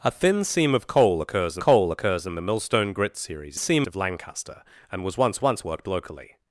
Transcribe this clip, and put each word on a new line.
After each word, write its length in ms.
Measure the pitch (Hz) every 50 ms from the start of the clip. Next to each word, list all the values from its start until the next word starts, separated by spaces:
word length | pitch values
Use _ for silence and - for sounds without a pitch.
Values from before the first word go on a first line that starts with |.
| -
A 60 | 127
thin 340 | - - - 185 202 208 202
seam 300 | - - 175 160 143 135
of 140 | 120 -
coal 340 | - - 147 123 101 87 80
occurs 380 | 76 - - 101 87 85 80 90
coal 320 | 85 - 135 110 95 85
occurs 360 | 82 - - 101 92 87 82
in 80 | 95 85
the 80 | 82
Millstone 500 | 87 95 110 110 - - - 110 104 101
Grit 240 | 95 101 101 104 _
series 420 | - - - 82 76 73 76 -
seam 300 | - - - 170 151 139
of 80 | 113 85
Lancaster, 680 | 95 95 92 90 - - - - - - - - - _ _ - - - _
and 140 | - 92 92
was 120 | 95 92
once 240 | 123 131 117 98 -
once 220 | 135 135 117 -
worked 240 | - 87 80 - _
locally. 500 | 98 95 87 - - 82 69 60 - _ _ _ _